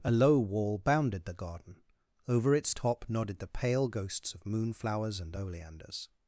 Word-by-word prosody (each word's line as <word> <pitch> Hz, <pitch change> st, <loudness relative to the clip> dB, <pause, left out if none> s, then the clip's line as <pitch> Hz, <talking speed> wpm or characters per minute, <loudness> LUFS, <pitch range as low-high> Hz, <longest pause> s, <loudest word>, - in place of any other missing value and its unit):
A 125 Hz, -, +1 dB
low 135 Hz, +5 st, +7 dB
wall 105 Hz, -1 st, -1 dB
bounded 125 Hz, -, +2 dB
the -, -, -8 dB
garden; 85 Hz, -1 st, -12 dB, 0.4 s
over 125 Hz, +3 st, +4 dB
its 150 Hz, -, +5 dB
top 120 Hz, 0 st, -2 dB
nodded 115 Hz, -4 st, -3 dB
the 95 Hz, -, -9 dB
pale 125 Hz, +1 st, +1 dB
ghosts 95 Hz, -4 st, -2 dB
of 95 Hz, +2 st, -20 dB
moonflowers 110 Hz, -1 st, -2 dB
and 85 Hz, +1 st, -11 dB
oleanders. 85 Hz, -5 st, -9 dB
105 Hz, 165 wpm, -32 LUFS, 95-120 Hz, 0.4 s, low